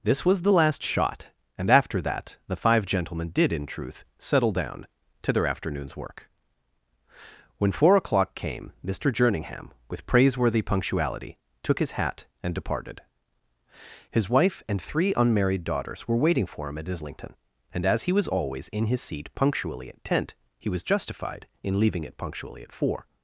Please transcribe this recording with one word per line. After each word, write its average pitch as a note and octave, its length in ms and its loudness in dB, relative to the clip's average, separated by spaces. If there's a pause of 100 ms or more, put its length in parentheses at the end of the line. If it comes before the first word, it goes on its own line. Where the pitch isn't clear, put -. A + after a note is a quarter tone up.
This A2+ 220 2
was F#3 160 4
the F#3+ 100 2
last D#3+ 320 4
shot, - 440 -2 (320)
and F#2+ 120 0
after B2 300 6
that - 380 -6 (100)
the F#2 80 -2
five A2+ 300 2
gentlemen E2+ 420 -2
did B2+ 240 2
in D2 140 -2
truth - 400 -10 (120)
settle B2 320 2
down D#2 360 -4 (340)
to - 120 -2
their G2+ 140 2
afternoon's C#2+ 480 -4
work. - 360 -12 (1300)
When G2+ 120 4
four E3+ 260 6
o'clock G2 380 2
came A#1 380 -8 (100)
Mister F#2+ 300 -2
Jerningham A2 600 0 (180)
with - 160 -10
praiseworthy B2 560 4
punctuality E2 760 -2 (260)
took - 180 0
his D#3 120 0
hat - 320 -4 (180)
and F2 120 0
departed. C#2 480 -6 (1080)
His G#2 200 0
wife D3 360 4
and G2+ 140 -2
three F#3 380 -2
unmarried G2 460 2
daughters C#2+ 440 -4
were A#2 160 2
waiting D#3 220 2
for D2 240 -8
him D2 80 -6
at D#2+ 100 -6
Islington, D#2+ 460 -8 (400)
and F2+ 100 -2
as F#2+ 200 2
he - 80 0
was F#3+ 160 2
always C#2 400 -2
in G#2+ 180 -2
his A2+ 160 0
seat D2 320 -4
punctually D2+ 560 -2
at - 120 -20
tent, - 320 -2 (240)
he - 120 -4
was F2+ 200 -4
justified - 560 -4 (160)
in G2 160 0
leaving F#2+ 260 2
it - 120 -12
punctually B1+ 460 -8
at - 100 -18
four. A2 320 -2 (200)